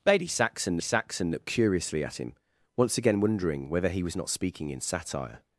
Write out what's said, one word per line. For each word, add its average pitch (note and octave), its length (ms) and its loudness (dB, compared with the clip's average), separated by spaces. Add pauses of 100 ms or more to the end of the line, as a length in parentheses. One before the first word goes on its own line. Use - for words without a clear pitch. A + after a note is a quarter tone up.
Lady G3 200 6
Saxon A2 520 0
Saxon F#2 520 0
looked - 160 -4
curiously F2 580 2
at - 160 -8
him, B1 140 -8 (420)
once A#2+ 200 2
again G#2+ 240 4
wondering F2 480 0
whether F2+ 200 0
he F2+ 160 0
was E2 100 -4
not E2+ 140 -6
speaking E2+ 420 -4
in C2 100 -8
satire. C2+ 600 -6 (180)